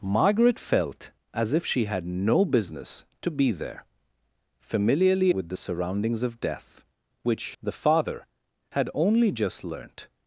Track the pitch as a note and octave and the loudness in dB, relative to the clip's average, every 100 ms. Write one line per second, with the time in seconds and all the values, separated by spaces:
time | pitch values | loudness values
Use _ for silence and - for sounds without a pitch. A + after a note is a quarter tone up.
0 | G2 G#2 F3 G#3 A#3+ A#3+ - G#2 D#2 - | 0 4 4 6 2 2 2 2 2 -6
1 | - _ _ - A2+ D3+ - - G#2 G2 | -18 _ _ -4 0 0 0 -2 0 -2
2 | F2 F2+ G2+ C#3 F#3+ B2+ F2 D2+ - - | -2 -2 2 4 4 2 0 -8 -10 -12
3 | - _ F3+ C#3+ C3+ F2 C#2 G#1 - _ | -14 _ -4 0 0 0 -6 -10 -18 _
4 | _ _ _ _ _ _ _ G#2 G#2 D3 | _ _ _ _ _ _ _ 0 2 4
5 | F#3 F#3+ F#3 F#2+ E2+ F#2 - F2 F2 G2 | 2 4 2 2 -2 -6 -4 -4 -2 -2
6 | A2 A2+ A#2+ A#2 E2 D2 - - _ _ | -2 -2 -4 -4 -6 -6 -12 -20 _ _
7 | _ _ A#2+ A2+ - - G#2 - D3+ D#3+ | _ _ -2 -2 -4 -8 -8 -2 2 2
8 | G#2+ C2+ - _ _ _ _ - B2 B2+ | 0 -8 -12 _ _ _ _ -4 -2 0
9 | F3+ A3+ A#3 A2+ G2+ - E2+ D2+ A#1 - | 2 2 2 0 -4 -4 -8 -8 -12 -20
10 | - _ | -20 _